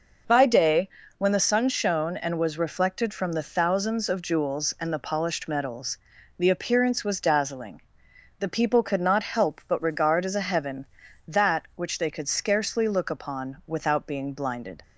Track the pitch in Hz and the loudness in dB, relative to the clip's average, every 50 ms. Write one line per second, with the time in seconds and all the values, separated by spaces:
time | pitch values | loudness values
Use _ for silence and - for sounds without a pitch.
0 | _ _ - _ _ - 233 247 269 247 220 196 165 156 156 165 190 - - - | _ _ -20 _ _ 4 6 6 6 8 6 6 6 6 4 4 2 0 -10 -20
1 | - - _ _ 196 202 202 196 - - 208 220 247 262 - - - 196 170 156 | -20 -20 _ _ 0 2 2 2 2 2 2 2 2 0 -2 0 0 2 2 2
2 | 156 165 180 - - 170 170 160 165 160 151 156 170 156 - - 185 190 - - | 0 -2 -4 -4 -4 -4 0 0 0 0 0 -2 -4 -4 0 0 0 0 0 -2
3 | 240 214 - - 190 175 165 160 151 - - 185 170 175 185 196 196 220 226 226 | -4 -4 -2 -4 -4 -2 -2 -4 -6 -2 0 0 2 2 2 0 0 -2 -2 -2
4 | 202 - 185 185 175 - 170 160 147 139 135 147 151 - - - 165 165 160 147 | -2 -2 -4 -4 -2 -2 0 0 0 0 -2 -4 -4 -6 -6 -4 -4 -4 -4 -4
5 | - - 156 156 165 170 165 - - - 151 143 139 131 117 123 135 - - _ | -4 -4 -2 -2 -2 -2 -4 -6 -6 -4 -2 -2 -2 -4 -8 -8 -10 -10 -10 _
6 | _ _ _ - - - _ - 175 185 185 - - - 240 247 247 247 240 - | _ _ _ -20 -20 -20 _ 0 2 2 2 2 0 0 2 2 2 2 -2 -2
7 | - 208 202 - - 165 151 147 143 135 143 131 120 101 87 - _ _ _ _ | -4 -4 -4 0 2 2 2 2 2 -2 -6 -10 -10 -12 -14 -18 _ _ _ _
8 | - - _ - - - _ _ 196 185 - - 240 220 254 240 220 - 202 185 | -20 -20 _ -20 -20 -20 _ _ -6 -4 0 0 0 4 4 2 2 2 -2 0
9 | 175 185 196 214 - - - 233 202 156 151 - - - 175 - 160 165 156 151 | 2 2 2 2 0 -2 0 0 0 0 0 -6 -4 -4 -2 0 0 -2 0 2
10 | 156 151 160 175 180 190 190 208 185 185 190 160 143 139 135 135 139 - - - | 2 2 2 2 0 -2 -4 -4 -4 0 -2 -2 -2 -2 -8 -8 -12 -16 -20 -20
11 | - - - - _ - 156 202 208 190 165 156 - - _ - 175 165 - - | -20 -20 -20 -20 _ -2 2 2 4 4 2 0 -4 -8 _ -8 -6 -6 -4 -4
12 | 170 156 - - 147 - - - - - 202 214 208 - - 233 226 214 202 185 | -4 -4 -4 -6 -6 -4 -4 -4 0 0 0 0 0 -2 -2 0 0 2 0 0
13 | 170 - 160 - - - 139 135 131 131 139 - - - 160 151 - 151 151 143 | 0 -2 -6 -6 -6 -8 -6 -6 -6 -8 -10 -12 -10 -8 -8 -2 0 0 0 0
14 | - - 143 139 135 139 139 143 139 131 123 120 113 95 90 - - _ _ | 0 -4 -6 -4 -4 -6 -6 -4 -4 -4 -4 -4 -8 -12 -14 -14 -18 _ _